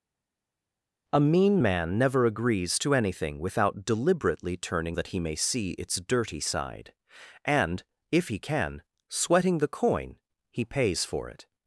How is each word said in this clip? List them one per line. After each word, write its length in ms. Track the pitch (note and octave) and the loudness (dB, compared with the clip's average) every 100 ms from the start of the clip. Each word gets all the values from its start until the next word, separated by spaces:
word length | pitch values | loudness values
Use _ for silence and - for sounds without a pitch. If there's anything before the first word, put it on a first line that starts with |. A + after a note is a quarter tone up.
| _ _ _ _ _ _ _ _ _ _ _ | _ _ _ _ _ _ _ _ _ _ _
A 80 | D3 | 4
mean 420 | D3 E3+ G3 G3+ | 6 6 6 4
man 380 | A#2 F2+ E2 G2+ | 4 2 0 2
never 260 | C3+ C3 | 2 4
agrees 540 | A#2 G#2+ A#2+ G2+ F2 - | 2 2 0 0 0 -2
to 160 | D3 | 2
anything 440 | C3+ G#2 - D#2+ D2 | 2 2 -2 -6 -4
without 460 | F2+ - G2+ G2 | -4 0 0 0
deliberately 720 | G2 A2 C#3+ F3+ F#2 D2+ F2 F2+ | -2 0 2 2 0 0 -4 -6
turning 400 | - F2 E2 | -4 -2 -2
that 160 | E2 - | -4 -4
he 120 | F#2+ | -4
may 160 | E2 | -4
see 360 | D#2 - B2+ F#2+ | -2 -2 -2 -4
its 300 | - F2+ - | -6 -6 -8
dirty 400 | F2+ B2 A2 D2+ | -2 -2 -2 -6
side, 520 | - D#2 C2+ A1 - _ _ - - - | -4 -4 -6 -10 -18 _ _ -20 -20 -10
and, 380 | - C#3+ E2+ F2+ _ _ _ | 0 0 0 -2 _ _ _
if 160 | D#3+ F3 | 0 0
he 100 | G2+ | -6
can, 440 | - D3 D#2 D2 _ _ _ | -4 -4 -4 -8 _ _ _
sweating 520 | - - E3+ F3+ E3+ | -6 2 4 4 0
the 100 | C#3+ | 0
coin 480 | - A#3+ G2 C2 - _ _ _ | 0 0 0 -4 -16 _ _ _
he 140 | - | -8
pays 400 | A#2 C#3 A#2 D#2+ | -4 0 0 0
for 240 | - D2+ A#1+ | -4 -6 -8
it. 180 | A#1+ - _ | -14 -20 _